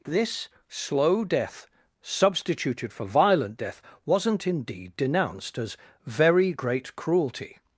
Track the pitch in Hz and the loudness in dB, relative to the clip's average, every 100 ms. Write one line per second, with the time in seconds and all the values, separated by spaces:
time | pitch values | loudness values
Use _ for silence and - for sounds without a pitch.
0 | - 170 226 - - _ _ - - 143 | -2 -2 -2 -6 -12 _ _ -12 -4 2
1 | 151 208 202 147 104 - - _ _ _ | 2 2 0 -2 -2 -10 -20 _ _ _
2 | - - 202 185 - 165 139 123 110 - | -10 2 2 2 -4 -2 -2 -4 -6 -8
3 | 101 120 196 180 104 113 104 - - - | 0 4 6 4 2 -4 -8 -8 -20 -14
4 | - 190 214 208 185 175 113 92 90 - | 0 0 2 0 0 -2 -4 -10 -12 -4
5 | 135 170 135 95 - - 110 - - _ | 0 0 -2 -6 -10 -8 -8 -10 -20 _
6 | - 113 160 175 190 151 123 131 127 - | -10 2 4 6 2 -2 -2 -4 -6 -10
7 | - 180 139 - - - _ | 0 0 0 -6 -14 -16 _